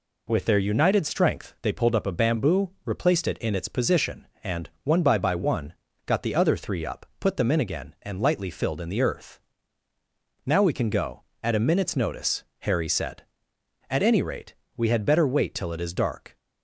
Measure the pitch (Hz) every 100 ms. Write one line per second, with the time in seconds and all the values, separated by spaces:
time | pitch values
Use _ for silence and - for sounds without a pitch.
0 | _ _ - 110 - 104 98 107 165 202
1 | 160 - 170 73 - _ 110 - 117 101
2 | 98 87 113 117 135 185 190 _ - 107
3 | 180 175 - 87 113 98 - - 120 175
4 | - - - _ 101 85 87 _ 135 175
5 | 143 107 92 90 139 101 73 - _ _
6 | - 113 117 160 180 101 - 92 76 67
7 | - _ 190 190 120 156 104 76 69 -
8 | 104 95 127 165 95 - 101 80 85 104
9 | 123 - - - _ _ _ _ _ _
10 | _ _ _ _ - 165 196 - 113 98
11 | 71 62 _ _ 117 110 123 180 180 -
12 | 95 64 - - _ _ - 87 82 -
13 | 69 - _ _ _ _ _ _ _ 135
14 | 208 220 85 69 - _ _ - 117 117
15 | 104 160 139 139 95 - 90 82 87 92
16 | 98 - - _ _ _